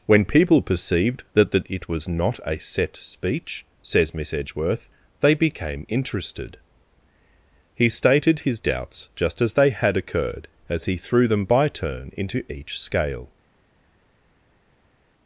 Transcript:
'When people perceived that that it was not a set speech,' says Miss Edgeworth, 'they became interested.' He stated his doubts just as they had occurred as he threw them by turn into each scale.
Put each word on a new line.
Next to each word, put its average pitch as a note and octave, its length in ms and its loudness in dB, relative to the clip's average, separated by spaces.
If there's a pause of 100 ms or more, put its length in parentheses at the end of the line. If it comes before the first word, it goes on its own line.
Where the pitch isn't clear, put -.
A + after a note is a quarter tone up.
'When G#2+ 200 4
people D3 360 4
perceived F#2 600 -2 (100)
that G#2 180 4
that F#2+ 180 0
it F#2 180 -6
was E2 200 -4
not F2 380 -2
a D#2 120 -4
set - 380 -4
speech,' - 680 -8 (160)
says E2 320 2
Miss D#2+ 200 -6
Edgeworth, D#2 560 -4 (300)
'they D3+ 160 4
became D#2+ 520 -4
interested.' G#2 720 -6 (1160)
He A#2+ 160 2
stated D3 500 4
his A#2+ 200 -2
doubts - 560 -4
just - 260 -2
as A#2 120 2
they C#3 160 6
had G#2 280 0
occurred D2+ 500 -4 (220)
as E2+ 160 -4
he F#2 120 -2
threw B2 300 2
them G#2 180 0
by C3 220 2
turn C2+ 460 -6
into G2 380 -6
each - 280 -10
scale. C#2 520 -4 (1900)